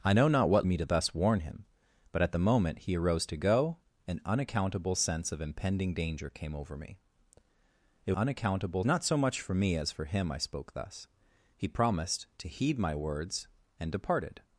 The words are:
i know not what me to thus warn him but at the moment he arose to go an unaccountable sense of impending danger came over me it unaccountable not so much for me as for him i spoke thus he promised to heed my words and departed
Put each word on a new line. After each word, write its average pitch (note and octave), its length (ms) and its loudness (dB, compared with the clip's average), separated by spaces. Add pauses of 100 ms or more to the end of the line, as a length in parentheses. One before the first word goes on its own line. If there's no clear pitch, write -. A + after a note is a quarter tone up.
i G2 100 4
know B2 140 6
not C3+ 220 4
what F#2 180 6
me F2+ 100 4
to D#2+ 80 0
thus E2 300 2
warn G2 260 2
him - 240 -10 (480)
but E2+ 100 2
at E2+ 100 2
the F2 140 2
moment G#2 340 2
he F2+ 180 -2
arose E2+ 300 2
to D#2+ 100 -8
go B2 400 2 (280)
an F2+ 200 -4
unaccountable F#2+ 680 -2
sense E2 380 -2
of D2+ 80 -8
impending F#2 540 -2
danger D#2+ 340 -4
came D2+ 260 -8
over D2 220 -8
me - 220 -14 (1040)
it G2 100 0
unaccountable F#2+ 720 0
not E3 180 2
so D#3 140 2
much C3+ 240 0
for - 120 -4
me F#2 220 4
as D2+ 160 -2
for D#2 140 -6
him F2+ 260 0
i C#2 60 -4
spoke - 340 -6
thus - 360 -12 (500)
he G2 100 -4
promised A#2 580 0 (120)
to - 100 -14
heed C3+ 300 0
my D#2 180 0
words D2+ 520 -4 (340)
and E2 100 -4
departed - 480 -4 (180)